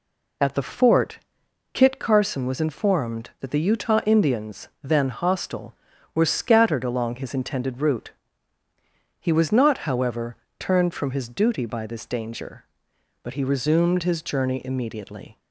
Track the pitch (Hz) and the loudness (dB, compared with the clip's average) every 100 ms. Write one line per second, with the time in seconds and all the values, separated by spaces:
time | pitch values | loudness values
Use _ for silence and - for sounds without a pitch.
0 | _ _ _ _ 139 - - - 247 160 | _ _ _ _ 0 0 -6 2 6 6
1 | 117 - _ _ _ _ _ - 262 - | 2 -6 _ _ _ _ _ 2 2 2
2 | - 214 202 143 127 131 156 - 202 180 | 2 2 2 -2 -2 -2 -2 0 0 0
3 | 117 113 113 _ 123 147 170 220 - 220 | 0 -6 -10 _ -4 -2 0 -2 0 0
4 | 214 220 156 117 107 - - _ 131 151 | 4 4 4 0 -4 -12 -18 _ 0 2
5 | 135 117 175 185 - 107 110 _ _ _ | 2 0 -2 -2 -4 -10 -10 _ _ _
6 | _ - 160 - - 220 220 139 123 127 | _ -2 0 -2 4 4 4 2 -2 -2
7 | 120 120 135 135 127 135 123 123 151 127 | -2 -4 -4 -4 -4 -4 -4 -2 0 0
8 | - _ _ _ _ _ _ _ _ _ | -6 _ _ _ _ _ _ _ _ _
9 | _ _ - 160 156 220 294 - - 127 | _ _ 0 0 2 4 4 2 -2 0
10 | 123 117 120 - _ _ - 185 175 - | -2 -2 -6 -10 _ _ 0 2 2 -2
11 | 139 135 117 123 226 214 117 117 110 113 | -4 -4 -6 0 0 0 -4 -6 -6 -10
12 | - 117 113 113 - 120 _ _ _ _ | -6 -6 -4 -8 -10 -12 _ _ _ _
13 | _ _ 123 139 135 139 151 160 170 175 | _ _ -8 -4 -2 0 2 2 4 2
14 | 165 165 - 139 131 127 - 131 117 110 | 0 -2 -2 -2 0 -2 -4 -4 -4 -6
15 | 101 101 - - _ | -10 -12 -14 -20 _